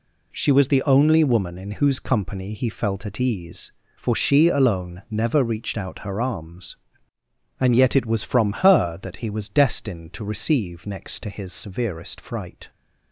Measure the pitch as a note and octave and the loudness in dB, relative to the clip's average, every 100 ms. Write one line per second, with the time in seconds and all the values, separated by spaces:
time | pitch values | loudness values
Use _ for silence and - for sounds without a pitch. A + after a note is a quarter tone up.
0 | _ _ _ - - C3+ C3+ C3 C#3+ C3+ | _ _ _ -2 2 4 4 2 4 4
1 | D3+ D#3+ D3 A#2 F2+ F2 G2 G#2 C#3+ C3 | 6 4 4 2 0 -6 -8 0 0 0
2 | - A#2 F#2 F#2+ F#2+ G#2 A#2 - G#2+ G2 | 0 0 0 -4 -6 -4 -4 -2 -4 -2
3 | G#2 - B2+ G2+ E2+ F2 - _ _ _ | -6 -2 -2 -2 -6 -8 -8 _ _ _
4 | - A#2 - C#3+ E3 C#3+ B2+ F#2+ F2+ F2 | -2 0 4 4 4 4 2 2 -4 -12
5 | - G#2+ A2+ D3 A#2 A2 - A2+ F#2 - | -6 -2 0 0 0 -2 -4 -4 -6 -8
6 | G#2+ G2 B2+ G2 E2 F2 - - _ _ | -6 -4 -2 -4 -10 -12 -12 -14 _ _
7 | _ _ _ _ _ _ B2+ A#2+ C3 C3+ | _ _ _ _ _ _ 2 4 4 2
8 | A#2 A2+ - B2 G#2 - F#3+ D#3+ E2+ E2+ | 2 -2 2 2 2 2 4 4 2 -4
9 | F#2 - A2 G#2 G2 - C3+ - - E2+ | -10 -6 -4 -4 -2 2 2 2 -4 -8
10 | E2 - G#2 G#2+ - C#3+ F#2 E2+ G#2 G2 | -10 -8 -4 -2 0 0 0 -8 -6 -6
11 | - - G#2+ - F#2 - G2+ F#2+ A2+ E2 | -4 -4 -4 -6 -6 -6 -6 -4 -4 -4
12 | F2 - - A2+ F#2 _ - _ _ _ | -8 -8 -6 -8 -8 _ -20 _ _ _
13 | _ | _